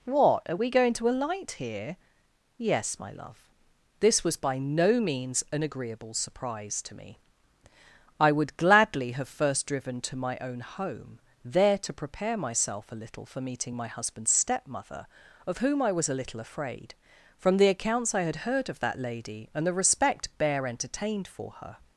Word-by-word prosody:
"What, 265 +2 +4
are 160 - -1
we 235 +7 -1
going 250 -2 +5
to 235 +1 +1
alight 295 +9 -2
here?" 120 - -8 0.6
"Yes, - - -1
my - - -12
love." - - -17 0.6
This 215 0 +6
was 170 -3 0
by 135 -2 -2
no 170 - +3
means 130 - -1
an 150 0 -2
agreeable 120 -6 -7
surprise 110 -3 -4
to - - -12
me. - - -19 1.0
I 150 -1 +7
would 150 -2 -1
gladly 170 - +6
have 135 0 -6
first 140 -3 0
driven 130 -3 -5
to 135 - -5
my 125 0 -4
own 125 -1 -9
home, 125 - -9 0.2
there 195 +11 +4
to - - -6
prepare 210 +10 -5
myself 115 - -1
a 115 -2 -12
little 110 - -14
for 135 - -10
meeting 125 -1 -6
my 120 -1 -7
husband's 115 -1 0
stepmother, 250 +1 0 0.4
of 180 - -3
whom 275 +4 +1
I 215 -5 +2
was 165 -4 +1
a 135 - -2
little 130 -3 -7
afraid, 110 - -9 0.5
from 185 +1 +4
the 200 0 +8
accounts 225 +5 +1
I 195 - +2
had 160 -3 -2
heard 255 +8 -2
of - - -9
that - - -3
lady, 115 -3 -9
and 155 +3 -3
the 180 - +1
respect 190 +9 +4
Bear 140 -4 0
entertained 185 - -5
for - - -13
her. - - -16
150 Hz, 175 wpm, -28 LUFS, 125-205 Hz, 1.0 s, the